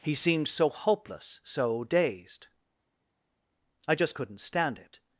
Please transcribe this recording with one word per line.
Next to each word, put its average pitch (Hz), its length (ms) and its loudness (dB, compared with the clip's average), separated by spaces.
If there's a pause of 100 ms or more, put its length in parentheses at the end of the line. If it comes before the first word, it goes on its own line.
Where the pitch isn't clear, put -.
He 151 140 -2
seemed 156 320 4
so 156 220 4
hopeless, - 720 -4
so 120 400 -2
dazed. 117 640 -2 (1400)
I 156 80 0
just 160 220 0
couldn't 104 260 -10
stand 156 380 -2
it. - 220 -20 (180)